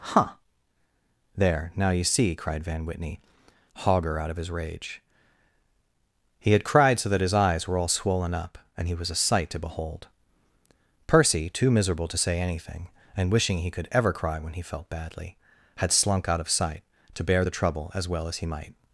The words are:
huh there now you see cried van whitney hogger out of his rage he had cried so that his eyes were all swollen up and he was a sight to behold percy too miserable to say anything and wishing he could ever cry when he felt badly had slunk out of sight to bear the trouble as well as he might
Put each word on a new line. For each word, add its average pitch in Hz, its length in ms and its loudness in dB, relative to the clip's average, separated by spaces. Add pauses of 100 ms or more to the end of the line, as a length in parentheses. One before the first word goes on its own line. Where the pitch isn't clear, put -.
huh - 300 2 (1040)
there 82 380 2
now 95 160 2
you 90 120 2
see 87 320 2
cried 78 280 -6
van 80 220 -6
whitney 82 360 -8 (640)
hogger 82 340 2
out 78 120 -4
of 82 60 -6
his 85 140 -8
rage 82 500 -10 (1400)
he 104 140 4
had 104 120 4
cried 135 340 6
so - 80 -4
that 98 140 2
his 92 140 0
eyes 92 320 2
were 92 100 -2
all 87 100 0
swollen 90 460 0
up 85 240 -8 (180)
and 85 120 -4
he 87 80 -2
was 85 160 -8
a 82 40 -8
sight 90 360 0
to 87 80 -8
behold 80 480 -8 (1000)
percy 87 440 4
too - 200 2
miserable 92 380 2
to - 100 -6
say 87 240 0
anything 87 500 -6 (240)
and 92 180 0
wishing 101 280 2
he 87 100 -4
could 87 220 -8
ever 113 220 4
cry 80 260 -4
when 78 140 -10
he 85 80 -8
felt 78 260 -10
badly 80 480 -10 (420)
had 90 140 0
slunk 98 360 2
out 85 120 2
of - 100 -8
sight 85 340 -2 (320)
to - 80 -4
bear 92 200 4
the 90 100 0
trouble 78 440 -2
as 87 140 -4
well 82 180 -4
as 82 100 -8
he - 80 -6
might 78 300 -8 (180)